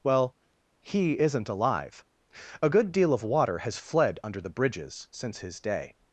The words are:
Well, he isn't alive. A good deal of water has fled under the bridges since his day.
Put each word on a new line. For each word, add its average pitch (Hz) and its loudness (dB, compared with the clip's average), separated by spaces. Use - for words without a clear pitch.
Well, 131 2
he 180 0
isn't 135 2
alive. 101 -2
A 156 2
good 185 4
deal 175 4
of 110 0
water 110 2
has - -6
fled 139 2
under 98 -8
the 90 -10
bridges 92 -4
since - -10
his 92 -12
day. 92 -4